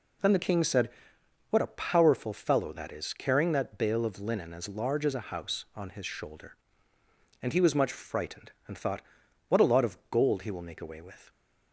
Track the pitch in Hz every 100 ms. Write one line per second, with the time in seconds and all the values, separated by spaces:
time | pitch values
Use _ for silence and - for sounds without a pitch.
0 | _ _ 202 190 - 175 160 131 120 -
1 | - _ _ _ _ 151 117 - - 175
2 | 160 135 110 101 - 131 82 78 76 76
3 | - - - 135 170 147 127 - 107 113
4 | 113 98 104 110 82 85 90 101 123 147
5 | 147 131 - 87 - - - 107 98 101
6 | 92 - 78 78 80 - _ _ _ _
7 | _ _ _ _ 127 156 175 143 131 -
8 | - 107 90 - - _ - 101 104 98
9 | _ _ _ _ _ 190 160 123 117 -
10 | _ 117 135 98 104 92 85 80 80 78
11 | 87 - - _ _ _ _